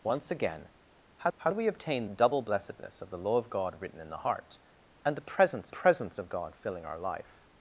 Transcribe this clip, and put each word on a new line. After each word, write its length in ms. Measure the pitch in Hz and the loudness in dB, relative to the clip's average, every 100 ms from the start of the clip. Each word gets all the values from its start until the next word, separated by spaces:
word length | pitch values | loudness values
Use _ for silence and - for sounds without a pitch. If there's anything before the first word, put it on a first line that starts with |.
Once 280 | 110 139 - | 0 -2 -2
again, 360 | 165 98 80 - - - - - - | -2 0 -2 -14 -20 -20 -20 -20 -2
how 120 | - - | -2 2
how 120 | 160 | 0
do 60 | |
we 120 | 196 226 | 2 0
obtain 400 | - - 131 | -2 -4 -2
double 380 | 107 98 120 139 | -2 4 4 4
blessedness 580 | 110 101 - - 95 - | 2 0 -2 -12 -14 -14
of 80 | 95 | -10
the 80 | 92 | -4
law 200 | 95 120 | 0 0
of 120 | 110 | 0
God 320 | 101 92 87 | -2 -4 -6
written 180 | 92 82 | -12 -10
in 120 | 80 | -12
the 60 | 78 | -6
heart, 420 | 131 107 - - - - - - | -2 -4 -6 -20 -20 -20 -20 -4
and 120 | 147 | -4
the 60 | 147 | -4
presence 500 | - - 185 113 - | -6 4 4 4 -10
presence 520 | - 180 170 101 - | 4 4 4 -2 -6
of 100 | 90 | -6
God 260 | 92 80 | -4 -6
filling 300 | - 110 90 | -6 -6 -6
our 140 | 80 82 | -8 -6
life? 480 | 92 85 - - - - | -4 -6 -10 -20 -20 -20